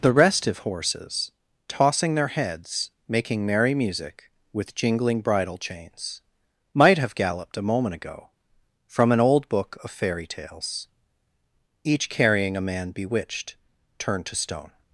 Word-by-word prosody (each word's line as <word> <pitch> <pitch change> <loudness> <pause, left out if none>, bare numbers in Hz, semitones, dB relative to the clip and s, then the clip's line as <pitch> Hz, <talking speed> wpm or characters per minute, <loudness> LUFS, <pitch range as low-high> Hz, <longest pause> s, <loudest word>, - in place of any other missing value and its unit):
The 130 - +6
restive 160 +9 +5
horses, - - -3 0.4
tossing 145 +4 +3
their 145 -2 +1
heads, 85 -8 -3 0.2
making 115 -2 -1
merry 110 +6 +3
music 110 -10 -4 0.2
with - - -6
jingling 115 0 +1
bridle 95 -4 0
chains, 85 -2 -9 0.5
might 145 +6 +9
have 125 -4 -3
galloped 90 0 -3
a 105 -1 -4
moment 115 -5 0
ago - - -14 0.6
from 120 0 +4
an 115 - +5
old 140 +4 +5
book 100 - -2
of - - -10
fairy 85 -2 -3
tales, - - -8 1.0
each 150 -2 +1
carrying 100 -4 +3
a 95 - -3
man 90 -1 -5
bewitched, 95 0 -5 0.4
turned - - -3
to - - -8
stone. - - -4
115 Hz, 135 wpm, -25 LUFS, 95-130 Hz, 1.0 s, might